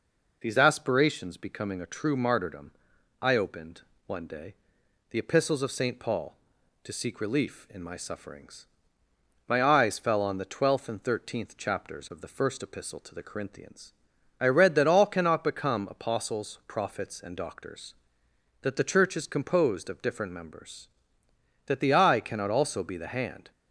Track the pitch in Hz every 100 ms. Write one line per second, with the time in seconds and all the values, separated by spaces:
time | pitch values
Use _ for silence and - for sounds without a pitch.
0 | _ _ _ _ 113 107 147 - - 131
1 | 143 - 90 87 101 - 104 92 87 -
2 | 156 139 120 120 87 76 71 _ _ _
3 | _ _ 127 123 92 85 82 85 _ _
4 | - 95 82 78 85 - _ _ _ _
5 | _ 113 - 165 - 147 131 - 127 -
6 | - 95 76 _ _ _ _ _ - -
7 | 123 - 104 139 123 - - 101 85 87
8 | - 82 78 73 64 - - _ _ _
9 | _ _ _ _ - 120 131 151 113 -
10 | 120 107 101 95 95 - 139 135 - 104
11 | - 113 - 120 101 - - 95 - 78
12 | - 80 90 - 135 - - 98 - 78
13 | - - - 104 101 - - - - _
14 | _ _ _ _ 127 135 190 151 147 180
15 | 202 190 175 160 156 - 143 113 98 -
16 | - 113 - 110 104 - - - 98 -
17 | 95 - 85 90 87 - - - - _
18 | _ _ _ _ _ _ 139 127 - 190
19 | 185 170 - 151 139 180 143 92 - 90
20 | 123 - 101 90 80 - - - - _
21 | _ _ _ _ _ _ - 139 143 151
22 | 185 123 - 110 101 117 147 - 87 90
23 | 82 123 110 - - _ _